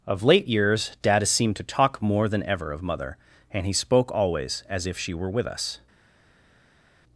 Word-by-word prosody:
"Of 100 +1 -3
late 170 +8 +6
years, 110 -1 +1
dad 105 -1 +4
has 105 - +2
seemed 110 -4 +3
to - - -9
talk 135 -2 +1
more 105 +1 +1
than 105 -2 -2
ever 85 -7 -4
of 75 +3 -9
mother, 90 -2 -6 0.3
and 100 -3 -4
he 100 - -3
spoke 125 +6 +3
always 65 - -2
as 95 -2 -5
if 90 - -6
she 95 - -5
were 90 +3 -6
with - - -2
us. - - -5
100 Hz, 195 wpm, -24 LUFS, 95-110 Hz, 0.3 s, late